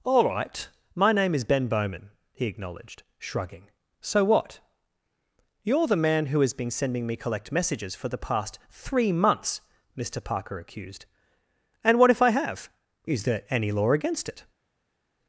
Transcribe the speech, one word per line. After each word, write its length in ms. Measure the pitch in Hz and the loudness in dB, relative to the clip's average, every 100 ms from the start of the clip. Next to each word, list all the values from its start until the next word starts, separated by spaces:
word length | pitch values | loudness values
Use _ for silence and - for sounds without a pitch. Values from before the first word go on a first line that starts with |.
"All 240 | - 262 151 | 2 4 4
right, 400 | 95 - - - _ _ | 0 -6 -10 -14 _ _
my 180 | - 202 | 0 2
name 220 | 208 190 | 4 2
is 80 | 151 | 0
Ben 260 | 113 139 123 | 2 0 2
Bowman," 440 | 110 104 92 101 _ _ | 0 -2 -6 -14 _ _
he 140 | - | -6
acknowledged, 580 | 120 98 92 85 - - _ _ | -6 -4 -10 -10 -16 -20 _ _
shrugging. 520 | - 113 90 85 98 _ _ _ | -8 -6 -6 -12 -20 _ _ _
"So 240 | - 208 | -2 0
what?" 380 | 196 202 - - _ _ _ _ _ _ _ _ _ _ | 4 2 0 -18 _ _ _ _ _ _ _ _ _ _
"You're 260 | 208 285 311 | 0 2 2
the 80 | 185 | 2
man 300 | 156 156 143 | 4 2 2
who 120 | 147 | 2
has 140 | 135 | 2
been 180 | - 120 | 0 -6
sending 340 | - 135 123 | -2 -2 -2
me 120 | 117 117 | -4 -4
collect 340 | - 104 - | -4 -4 -2
messages 460 | 156 180 120 95 - | -4 -2 -4 -8 -8
for 100 | 123 | -6
the 100 | 123 | -6
past 420 | - 113 104 - _ | -2 -2 -2 -14 _
three 420 | - - 262 220 | -16 -2 0 2
months!" 500 | 170 208 127 - - _ _ _ - | 2 2 2 -4 -10 _ _ _ -10
Mister 260 | 117 - | -8 -8
Parker 380 | - 101 - 95 | -4 -6 -4 -10
accused. 480 | - - 95 - - _ _ _ _ _ _ _ | -10 -14 -14 -16 -20 _ _ _ _ _ _ _
"And 140 | 226 240 | 2 6
what 140 | 247 | 6
if 100 | 233 | 6
I 80 | 247 | 4
have? 400 | 226 311 98 - _ _ _ - | 2 -2 -8 -14 _ _ _ -6
Is 160 | 123 | -2
there 200 | 123 110 - | 0 -2 -2
any 220 | 123 104 | -2 0
law 200 | 104 107 | 0 2
against 380 | 151 320 339 - | 2 0 -4 -8
it? 160 | - _ _ _ _ _ _ _ _ | -12 _ _ _ _ _ _ _ _